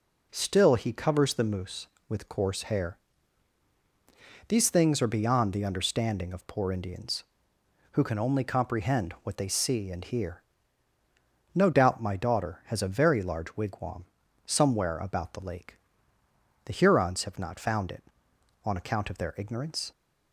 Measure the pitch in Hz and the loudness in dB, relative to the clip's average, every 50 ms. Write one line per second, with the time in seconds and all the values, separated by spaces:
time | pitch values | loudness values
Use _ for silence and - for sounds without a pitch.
0 | _ _ _ _ _ _ - - - - - 196 202 160 127 107 - 120 113 - | _ _ _ _ _ _ -8 -8 -6 2 4 6 8 8 6 6 2 -4 -6 0
1 | - 156 151 147 143 135 - - 117 107 101 95 92 - - - - _ _ _ | 0 2 4 4 2 2 2 0 0 0 0 -4 -6 -8 -12 -14 -16 _ _ _
2 | _ _ 110 101 - _ - - 101 95 95 - - - 110 98 90 85 - _ | _ _ -6 -6 -6 _ -2 -2 -2 0 -2 -4 -4 -2 -2 -2 -2 -4 -6 _
3 | _ _ _ _ _ _ _ _ _ _ _ _ _ _ _ _ _ _ _ _ | _ _ _ _ _ _ _ _ _ _ _ _ _ _ _ _ _ _ _ _
4 | _ _ _ _ - - - - - _ 208 233 - - - 180 165 160 147 - | _ _ _ _ -20 -20 -20 -20 -4 _ 2 2 2 4 4 6 6 6 4 2
5 | 131 110 107 107 104 113 127 127 117 101 95 104 101 98 92 92 - - - 123 | 0 0 2 0 2 4 4 4 2 2 0 -2 -2 -2 -2 -2 -2 -2 -2 0
6 | 113 113 104 95 90 90 90 90 _ - - 107 98 92 95 92 90 90 90 92 | -2 0 -2 -4 -4 -6 -8 -10 _ -8 -4 -4 -2 -2 -2 -4 -6 -8 -10 -10
7 | 110 120 - - - _ _ _ _ _ _ _ _ _ _ _ _ _ - 147 | -8 -8 -8 -8 -8 _ _ _ _ _ _ _ _ _ _ _ _ _ 0 0
8 | 143 - 110 104 110 131 139 135 123 - - 127 120 - 123 110 95 - 139 123 | 0 2 0 0 0 0 0 0 -2 0 0 0 0 0 -2 -2 0 0 0 0
9 | 95 85 - - _ 107 - - 101 95 - - - - 131 113 101 95 90 87 | 0 -4 -8 -8 _ -8 -6 -6 -6 -4 -2 -2 0 0 -2 -2 -2 -6 -8 -10
10 | 92 - - 120 104 82 85 - _ _ _ _ _ _ _ _ _ _ _ _ | -8 -4 -4 -2 -2 -4 -6 -12 _ _ _ _ _ _ _ _ _ _ _ _
11 | _ _ _ _ _ _ _ _ _ _ _ 170 196 185 139 139 131 127 - - | _ _ _ _ _ _ _ _ _ _ _ 2 2 4 6 6 6 6 4 2
12 | 117 104 101 92 - 120 120 104 90 85 85 - _ - 113 101 101 92 98 120 | -4 -4 -2 -2 0 2 2 2 0 -4 -8 -12 _ -6 -4 -2 -2 -4 0 2
13 | 147 170 151 110 92 90 82 82 85 - - - 110 98 - - - 85 85 87 | 4 4 4 2 0 -2 -4 -6 -6 -8 -6 -6 -6 -6 -6 -10 -10 -10 -10 -12
14 | 87 _ _ _ _ _ _ _ _ - - - 151 143 120 104 95 85 82 80 | -16 _ _ _ _ _ _ _ _ -4 2 4 4 4 4 2 0 -2 -2 -4
15 | 92 95 - 90 85 - - - 95 92 87 92 - - - _ _ _ _ _ | -6 -6 -4 -6 -6 -6 -12 -12 -10 -10 -10 -12 -14 -20 -20 _ _ _ _ _
16 | _ _ _ _ _ _ _ _ _ _ _ _ _ - - - 175 196 190 123 | _ _ _ _ _ _ _ _ _ _ _ _ _ -10 0 4 6 6 6 6
17 | 92 87 90 - - 98 - - 92 82 85 - - 117 110 110 95 85 - - | 4 2 -2 -4 -6 -8 -6 -8 -8 -8 -8 -6 -4 -2 -2 -2 -2 -4 -8 -12
18 | _ - _ _ _ _ _ _ _ _ _ _ _ 110 101 90 - - 120 107 | _ -20 _ _ _ _ _ _ _ _ _ _ _ -4 -4 -4 -4 -2 -2 -2
19 | 101 - 104 - 98 76 - - 101 104 113 117 143 160 - - - - _ _ | -2 -4 -6 -6 -6 -6 -6 -8 -8 -8 -6 -8 -8 -6 -8 -8 -10 -10 _ _
20 | _ _ _ _ _ _ | _ _ _ _ _ _